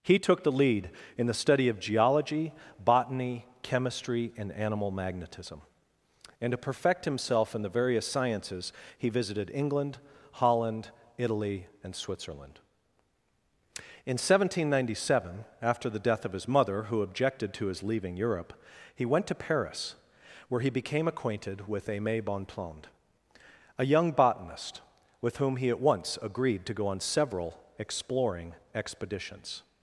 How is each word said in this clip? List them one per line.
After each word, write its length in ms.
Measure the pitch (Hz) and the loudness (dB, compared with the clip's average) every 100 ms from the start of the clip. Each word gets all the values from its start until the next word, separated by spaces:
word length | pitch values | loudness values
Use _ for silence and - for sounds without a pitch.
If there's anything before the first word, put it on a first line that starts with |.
He 160 | - 190 | 6 4
took 240 | - 180 | 6 4
the 80 | 151 | 4
lead 380 | 131 139 104 90 - - - | 6 4 4 -2 -14 -12 -2
in 100 | 120 | 0
the 60 | |
study 340 | 110 - 139 127 | 2 4 6 4
of 120 | 101 | 0
geology, 720 | 104 110 117 147 143 151 160 - - - | 0 4 6 4 2 -2 -4 -8 -20 0
botany, 640 | 98 123 123 131 123 120 - - | 6 6 6 -4 -4 -6 -12 -16
chemistry, 720 | - 127 127 - - 120 117 | 0 0 0 -4 -2 -2 -2
and 160 | - 101 | -6 -8
animal 380 | - 107 104 101 | -2 -2 0 -2
magnetism; 720 | 95 92 92 82 - 87 78 - _ _ _ _ _ - _ | -2 -4 -6 -10 -14 -14 -14 -18 _ _ _ _ _ -20 _
and 120 | 120 | -4
to 60 | 123 | -2
perfect 480 | - 131 175 180 | -4 0 0 0
himself 480 | 165 135 - 117 110 | -2 -4 2 2 2
in 80 | 113 | -2
the 80 | 104 | -2
various 380 | 120 127 117 - | 0 2 0 0
sciences, 680 | 139 127 104 - 92 - - - - | -2 0 -2 -4 -8 -10 -14 -20 -4
he 120 | 120 | 0
visited 420 | 113 104 104 95 | 0 -2 -4 -4
England, 480 | 139 143 143 143 131 - - - | -2 0 0 -2 -8 -20 -20 -20
Holland, 560 | - 123 117 113 110 107 - - - | 2 4 4 2 -4 -10 -20 -18 -4
Italy, 500 | 120 107 104 98 90 - | 0 0 -2 -4 -8 -14
and 120 | 92 | -12
Switzerland. 640 | 90 - 92 - 73 69 73 _ _ _ _ _ _ _ _ _ _ _ - - - - | -10 -8 -8 -8 -12 -16 -20 _ _ _ _ _ _ _ _ _ _ _ -18 -18 -12 -4
In 100 | 123 | -2
seventeen 540 | - 190 190 180 151 | 4 4 6 2 2
ninety 360 | 139 123 104 - | 2 2 -2 2
seven, 360 | 135 90 95 110 - | 2 0 -12 -14 -4
after 280 | 117 120 123 | -2 0 -2
the 100 | 107 | 0
death 260 | 120 110 | 2 2
of 80 | 110 | 0
his 140 | 92 - | -6 2
mother, 360 | 139 123 98 | 4 4 0
who 200 | 104 110 | -2 -2
objected 500 | 98 - 131 - 104 | -2 0 0 0 -6
to 140 | - 101 | -4 -4
his 160 | 90 | -4
leaving 340 | 98 110 92 90 | -2 -2 -4 -2
Europe, 360 | 117 92 85 - - - - | -2 -2 -6 -18 -20 -20 -20
he 100 | - | -4
went 220 | 123 151 - | 2 2 0
to 80 | |
Paris, 640 | - - 156 85 - - - _ _ - - - | -6 0 0 0 -6 -12 -12 _ _ -20 -20 -4
where 140 | 123 | -2
he 100 | 135 | 0
became 380 | 123 - 147 160 | -2 -2 -2 -2
acquainted 580 | 156 120 104 - 98 98 | -2 -4 -4 -8 -10 -6
with 200 | 104 - | -4 -4
Aimé 360 | 101 107 113 | -4 -2 -2
Bonpland, 600 | 104 98 95 - 87 78 - _ _ _ _ - - - _ - | -2 -6 -6 -8 -10 -12 -20 _ _ _ _ -20 -20 -20 _ -4
a 80 | |
young 280 | 131 151 170 | 4 4 4
botanist, 680 | 143 127 - 85 82 - - - _ _ _ | 6 6 4 -8 -12 -14 -14 -20 _ _ _
with 180 | 120 - | -4 0
whom 180 | 135 127 | 0 2
he 120 | 127 | 0
at 120 | 117 | 2
once 360 | 139 104 - - | 2 2 -2 -8
agreed 420 | 107 101 131 101 90 | -6 0 0 0 -4
to 60 | |
go 140 | 110 101 | -4 -4
on 140 | 95 | -2
several 600 | - - 143 95 85 - - - | -2 0 0 -2 -6 -10 -20 -12
exploring 760 | 107 - - 131 120 87 85 82 _ | -8 -8 -4 -2 0 -2 -10 -16 _
expeditions. 880 | 113 - - 92 95 - 98 - - _ _ | -8 -8 -10 -8 -8 -8 -14 -14 -16 _ _